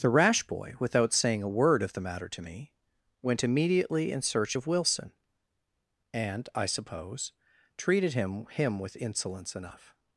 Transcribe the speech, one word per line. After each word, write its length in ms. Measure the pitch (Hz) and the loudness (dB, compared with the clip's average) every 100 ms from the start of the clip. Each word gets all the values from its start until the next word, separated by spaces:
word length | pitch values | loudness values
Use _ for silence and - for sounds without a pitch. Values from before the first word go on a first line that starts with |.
The 80 | 127 | 6
rash 320 | 131 190 233 - | 6 6 4 -2
boy, 260 | - - 123 | -8 -8 -6
without 340 | 123 123 117 | 2 4 4
saying 300 | - 123 110 | 4 2 0
a 120 | 101 | 0
word 280 | 101 151 135 | 2 4 4
of 100 | 98 | 2
the 80 | - | -4
matter 260 | 92 87 90 | -6 -6 -8
to 140 | - | -10
me, 320 | 85 90 143 _ _ _ _ _ | -12 -12 -16 _ _ _ _ _
went 220 | 127 120 | -2 0
immediately 680 | 120 135 170 180 - 160 160 | 2 2 4 2 2 -2 -2
in 120 | 135 | -2
search 340 | - 113 107 | 0 0 0
of 100 | 127 | -2
Wilson; 460 | 147 175 160 - - _ _ _ _ _ _ _ _ _ _ | 0 0 0 -2 -6 _ _ _ _ _ _ _ _ _ _
and, 340 | 117 107 101 - | -4 -4 -4 -6
I 120 | 110 98 | -4 -2
suppose, 680 | - 110 92 90 127 - _ _ _ _ - | -4 -8 -10 -10 -10 -12 _ _ _ _ -6
treated 360 | - 196 180 | 0 2 2
him 320 | 123 95 98 113 | 0 -2 -4 -6
him 320 | - 139 101 | 0 0 0
with 180 | 95 - | -6 -6
insolence 600 | 120 104 95 92 98 98 | -6 -4 -6 -8 -10 -10
enough. 400 | 90 - - _ _ | -12 -16 -20 _ _